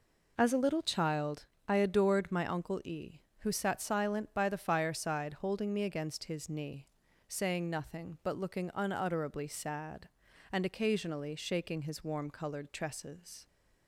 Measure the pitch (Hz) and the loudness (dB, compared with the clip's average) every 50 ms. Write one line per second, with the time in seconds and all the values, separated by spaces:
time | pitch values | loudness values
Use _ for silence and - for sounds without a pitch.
0 | _ _ _ _ _ _ _ - 233 240 254 262 247 277 302 330 - - - - | _ _ _ _ _ _ _ 4 4 6 6 6 4 4 4 2 0 0 2 2
1 | 170 156 151 151 147 147 147 - - _ _ _ _ - 202 202 202 190 180 208 | 2 4 4 2 0 -2 -4 -6 -12 _ _ _ _ 2 4 6 6 6 6 6
2 | 196 196 196 196 185 175 190 175 165 - 175 175 170 - 190 - - - 165 151 | 6 8 6 4 2 2 0 0 2 2 0 -2 0 -2 -4 -4 -2 -6 -6 -6
3 | - - 160 147 _ _ _ - - 214 202 - - 196 - - - - 214 208 | -8 -12 -14 -18 _ _ _ -4 -2 -2 0 2 2 0 0 0 -2 0 2 2
4 | 208 208 208 214 214 - _ 202 196 202 202 185 - - 165 160 160 160 160 - | 2 2 0 -2 -4 -2 _ 2 2 2 0 -2 0 2 2 4 2 2 0 -2
5 | - 165 156 151 147 151 147 - - 196 202 202 208 208 202 202 208 196 - 160 | -2 0 0 0 -2 -4 -6 -4 0 0 0 0 0 0 0 0 0 0 -2 -2
6 | 156 156 - - - - 160 151 - - 151 151 147 143 135 139 139 _ _ _ | -4 -2 -4 -6 -6 -6 -6 -6 -4 -6 -4 -4 -4 -6 -8 -12 -14 _ _ _
7 | _ _ _ _ _ _ - - 208 185 180 175 175 170 165 156 147 - - 165 | _ _ _ _ _ _ -4 0 0 2 2 2 0 0 -2 -2 -4 -6 -10 -10
8 | 165 180 165 - _ 185 151 175 190 180 - 196 180 214 - - 202 196 196 - | -10 -10 -12 -4 _ -2 -2 0 -4 -2 -2 -2 -4 -2 -2 -2 0 0 0 0
9 | 190 180 170 160 151 143 - 147 147 151 - - - 151 151 147 156 156 160 - | 0 0 2 0 0 -2 -2 -4 -6 -4 -6 -6 -4 -4 -4 -4 -6 -8 -10 -12
10 | - - _ _ _ _ - - - - - 190 185 185 - - 220 220 220 185 | -14 -18 _ _ _ _ -20 -20 -12 -4 -2 0 0 0 0 2 2 4 4 2
11 | - 170 156 147 143 147 151 151 - - 185 175 170 - 165 160 143 156 151 - | 2 -2 -4 -2 -4 -6 -6 -6 -2 0 0 0 0 -2 -4 -4 -4 -4 -6 -6
12 | - 156 151 151 147 147 - - 165 151 147 143 143 143 - - 165 151 - - | -4 -2 -2 -2 -2 -4 -6 -4 -4 -4 -4 -4 -8 -8 -6 -4 -4 -4 -4 -8
13 | - 147 143 175 175 - - - - _ _ _ _ _ _ _ _ | -10 -10 -12 -14 -16 -16 -18 -18 -18 _ _ _ _ _ _ _ _